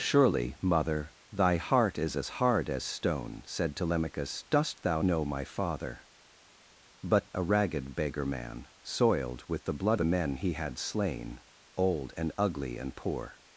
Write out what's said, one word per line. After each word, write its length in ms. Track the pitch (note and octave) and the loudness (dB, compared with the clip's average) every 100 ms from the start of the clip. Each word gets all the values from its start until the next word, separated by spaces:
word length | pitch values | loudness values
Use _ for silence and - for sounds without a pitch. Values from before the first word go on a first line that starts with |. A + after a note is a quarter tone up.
"Surely, 520 | - C#3+ B2+ C#2+ B1 - | 4 6 6 4 -2 -2
mother, 520 | F#2+ E2 D2+ D2+ D2+ - - | 2 4 2 0 -2 -12 -12
thy 260 | G2+ F#2 F2 | 2 4 4
heart 420 | - C3 G#2+ E2+ | 2 4 4 2
is 160 | D#2 | -2
as 120 | C#2+ C2+ - | -2 -4 0
hard 280 | B2+ G#2+ D2 | 2 2 0
as 140 | C2+ | -4
stone," 600 | - - F#2+ D2 A1+ A1 | -4 -2 0 0 -4 -10
said 300 | - - E2 | -10 -2 -2
Telemachus. 680 | D2 E2+ E2+ D#2+ - C#2+ - - | 0 0 2 0 -4 -6 -8 0
"Dost 320 | D3 D3+ - | 0 0 -2
thou 200 | - D#2+ | -2 2
know 200 | F#2 E2 | 2 2
my 200 | D2 C#2 | 0 -2
father?" 640 | C2+ - F#2 D2+ C#2+ A#1 - - - - - - - - - - | -4 -4 -2 -2 -6 -8 -16 -20 -20 -20 -20 -20 -20 -20 -20 -12
But 280 | - G#2 - | 2 2 2
A 100 | G#2 | -4
ragged 520 | F2 G#2 G2 D2+ C2+ | 2 2 2 -2 -4
beggar 320 | C2+ D2+ D2 C#2 | -2 -2 -2 -2
man, 400 | C2 A#1 A1+ B1+ - | -4 -6 -10 -14 -18
soiled 600 | - - A#2 E2 B1+ B1+ - | -10 2 4 4 -2 -6 -4
with 180 | D#2+ | -4
the 80 | - | -2
blood 280 | D2 G2 A2+ | -2 0 2
the 60 | |
men 320 | E2 F2+ D#2 | 2 2 0
he 180 | C#2 F#2+ | 0 -2
had 240 | D#2 D2+ B1+ | -2 -4 -6
slain, 640 | - G#2+ G2 B1 A1+ A#1+ - - - | -6 -2 -2 -2 -8 -12 -16 -20 -10
old 380 | - F#2 D#2+ C2+ - | 0 2 2 -4 -4
and 140 | D#2+ - | -4 0
ugly 400 | G2+ C#2+ C2+ A1+ | -2 0 -6 -6
and 180 | C2+ | -8
poor. 440 | - - C#2 A1+ - - | -6 -4 -4 -6 -14 -20